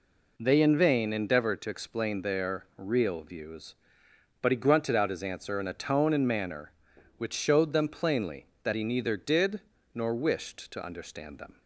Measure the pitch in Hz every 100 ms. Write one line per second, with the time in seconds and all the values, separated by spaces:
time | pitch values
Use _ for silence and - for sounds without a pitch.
0 | _ _ _ _ 117 147 151 147 143 123
1 | 110 107 104 123 113 98 110 98 - 113
2 | 110 101 98 95 92 92 - - 95 123
3 | 110 85 76 85 78 80 - - _ _
4 | _ _ _ _ 123 123 131 156 147 113
5 | 101 90 95 90 - 101 95 90 - 139
6 | 156 147 127 110 92 76 76 _ _ -
7 | - _ 113 - - 147 160 156 151 -
8 | 170 135 90 69 _ _ 117 110 110 123
9 | 117 104 - 160 196 208 _ _ _ 120
10 | 117 117 151 104 - - - - 87 85
11 | - - 76 69 - -